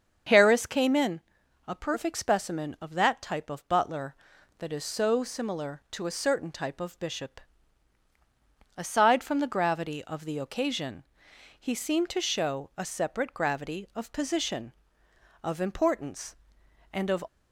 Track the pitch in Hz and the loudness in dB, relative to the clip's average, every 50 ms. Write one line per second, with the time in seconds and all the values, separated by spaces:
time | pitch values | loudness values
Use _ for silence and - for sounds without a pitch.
0 | _ _ _ _ _ - 233 208 208 214 226 240 - - - 285 262 262 262 294 | _ _ _ _ _ 8 8 10 10 10 8 6 2 -2 0 2 4 4 4 4
1 | 277 220 165 165 _ _ _ _ _ _ _ _ _ - 180 _ - 294 311 - | 2 2 -2 -6 _ _ _ _ _ _ _ _ _ -10 -10 _ -4 -4 -4 -2
2 | - 330 320 - - - 208 190 - - 175 160 151 151 - _ 165 151 156 180 | -2 -4 -4 -2 2 2 2 2 2 -4 -6 -4 -4 -6 -8 _ -12 -8 0 2
3 | 190 254 240 - - - 180 151 - - 147 131 _ _ 175 180 - - 160 147 | 2 2 2 0 -6 -6 -6 -6 -4 -8 -10 -10 _ _ 2 2 2 2 -4 -6
4 | 139 139 - _ - - - - - _ _ _ 170 165 156 147 - - - - | -6 -8 -10 _ -20 -20 -20 -20 -20 _ _ _ -8 -6 -6 -6 -6 -6 -2 0
5 | 214 214 226 247 254 240 - - 233 214 185 160 151 143 143 - _ _ - - | 2 4 4 2 0 -4 -6 -6 -4 -4 -4 -4 -4 -6 -8 -10 _ _ -10 -6
6 | 180 170 165 - - 277 277 - - 170 - - 156 135 - - 175 175 - _ | -6 -4 -4 0 0 2 0 0 -2 -10 -8 -6 -6 -6 -4 -6 -8 -8 -6 _
7 | 175 160 - - 143 - _ - - _ _ _ _ _ _ _ _ _ _ _ | -8 -6 -6 -8 -10 -10 _ -20 -20 _ _ _ _ _ _ _ _ _ _ _
8 | _ _ _ _ _ _ _ _ _ _ _ _ - _ _ - 175 - - 226 | _ _ _ _ _ _ _ _ _ _ _ _ -20 _ _ -10 -10 -2 4 6
9 | 214 220 247 262 - - 294 285 294 - - 196 175 170 165 165 165 160 151 147 | 8 8 6 6 2 -2 -2 -2 0 0 0 2 2 2 2 0 -2 -6 -6 -8
10 | - - 156 151 156 156 151 143 135 - - 240 269 285 247 - 156 131 104 85 | -8 -8 -10 -8 -6 -6 -4 -4 -6 -6 -4 -2 -2 -2 -2 -4 -6 -6 -8 -10
11 | - _ _ _ _ - - - - - - _ - - 240 - - - 302 330 | -16 _ _ _ _ -20 -20 -20 -20 -20 -20 _ -4 -4 -4 -4 -2 0 2 0
12 | 349 - - 359 349 - - - 165 147 139 135 139 - _ - 185 - - - | 0 0 -2 -4 -2 0 0 0 0 0 0 -4 -8 -10 _ -10 -8 -8 -2 -2
13 | 170 151 - 220 277 285 _ - 165 147 143 139 147 - 156 185 208 _ _ 226 | -2 -2 0 -4 -4 -4 _ -2 0 0 0 -2 -4 -8 -8 -8 -10 _ _ -10
14 | 233 - - 294 294 262 339 320 - - 185 127 113 123 _ _ _ _ _ _ | -10 -6 -4 -4 -2 0 0 -2 0 -2 -4 -6 -6 -10 _ _ _ _ _ _
15 | _ _ _ _ _ - - _ - 165 165 160 185 196 - - 220 - - - | _ _ _ _ _ -20 -20 _ -4 -4 -2 -2 -2 -4 0 2 2 2 2 0
16 | 143 143 - - - - - - - - _ _ _ _ _ _ - _ - 190 | -4 -10 -10 -10 -14 -14 -16 -20 -20 -20 _ _ _ _ _ _ -20 _ -4 -2
17 | 190 190 190 175 175 - _ _ _ _ | 0 0 0 -2 -2 -10 _ _ _ _